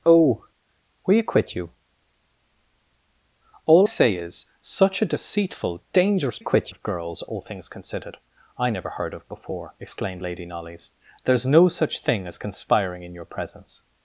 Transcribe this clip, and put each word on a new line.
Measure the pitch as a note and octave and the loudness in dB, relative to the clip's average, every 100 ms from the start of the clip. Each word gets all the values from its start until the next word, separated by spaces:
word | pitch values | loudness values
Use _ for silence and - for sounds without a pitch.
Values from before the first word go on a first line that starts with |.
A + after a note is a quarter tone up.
'Oh! | E3+ E3 D#3 A2 _ _ _ _ _ _ | 8 8 8 2 _ _ _ _ _ _
we | - A3 | 2 2
acquit | A3 - - | 4 0 0
you.' | - E2+ _ _ _ _ _ _ _ _ _ _ _ _ _ _ _ _ _ _ - | -6 -8 _ _ _ _ _ _ _ _ _ _ _ _ _ _ _ _ _ _ -8
'All | - E3 | 4 6
say | G3+ - B2+ | 6 2 2
is, | F2+ E2+ - - _ | 2 -6 -8 -10 _
such | - - F#3+ - | -4 2 2 2
a | D#3+ | -2
deceitful, | D3 - - G3 - F#2+ E2+ _ | -2 -2 -2 -4 -4 -6 -6 _
dangerous | F#3 F#3+ G3 C#3 - | 2 2 2 -2 -6
acquit | - - - | 0 0 0
of | - | -10
girls | - F2+ E2+ E2+ | -6 -6 -6 -8
all | - G#2 | -8 -10
things | - G2 - | -10 -12 -12
considered | G2+ - G2+ G2+ - _ _ _ - | -10 -8 -8 -10 -16 _ _ _ -4
I | B2 | -2
never | G2+ - | -2 -6
heard | - E2+ | -6 -8
of | E2+ _ | -8 _
before,' | G2+ - F#2 E2+ _ | -16 -10 -10 -10 _
exclaimed | G#2 - G2+ F#2 | -10 -6 -6 -6
Lady | F#2 F2+ F2 | -8 -8 -10
Knollys. | E2+ E2 E2+ - _ _ _ | -10 -10 -12 -14 _ _ _
'There's | - B2 B2+ | 0 2 6
no | D3+ F3+ | 6 6
such | - D#3 - | 2 -2 -2
thing | - A2 F2+ | -2 -2 -4
as | - | -6
conspiring | G#2 - - A2 F#2+ F2+ | -6 -6 0 2 2 -6
in | F2 | -10
your | F2 E2+ | -12 -10
presence.' | - E2+ - F2 - _ _ | -8 -8 -8 -14 -14 _ _